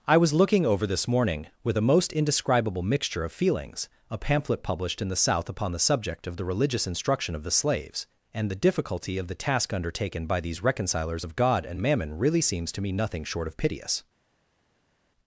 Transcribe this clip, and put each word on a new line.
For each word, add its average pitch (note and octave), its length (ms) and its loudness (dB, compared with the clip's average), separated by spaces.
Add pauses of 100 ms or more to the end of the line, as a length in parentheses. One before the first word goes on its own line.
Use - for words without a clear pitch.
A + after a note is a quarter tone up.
I D3+ 100 8
was E3+ 160 6
looking F#3+ 320 4
over G#2 220 2
this F#2+ 220 0
morning, G#2+ 400 2 (140)
with A2 140 0
a A2 140 4
most F3 240 4
indescribable A#2+ 680 2
mixture F#2 440 0
of E2 80 -6
feelings, F#2 560 -2 (200)
a A2+ 80 -6
pamphlet C#3+ 440 0
published F2+ 400 -2
in G2 80 -2
the F#2 60 -2
south E2+ 340 0
upon F#2 240 -4
the E2+ 120 0
subject G2+ 400 -2
of F2 120 -6
the F#2 80 -4
religious A2+ 420 0
instruction F2+ 480 -2
of D2+ 80 -8
the - 80 -4
slaves; - 560 -2 (260)
and G#2+ 160 -2
the A#2 60 -2
difficulty G2 600 0
of F2+ 100 -4
the F#2 80 -6
task B2+ 380 -2
undertaken E2+ 520 -4
by F2+ 140 0
these E2+ 240 -4
reconcilers E2 640 -2
of E2 100 -10
God A#2+ 320 2
and F2 160 -6
Mammon G2 340 0
really D#3 260 2
seems F2 320 -2
to G2 100 -6
me G2 100 -2
nothing F#2+ 320 -2
short D#2+ 240 -4
of D#2+ 80 -10
piteous. - 480 -4 (1200)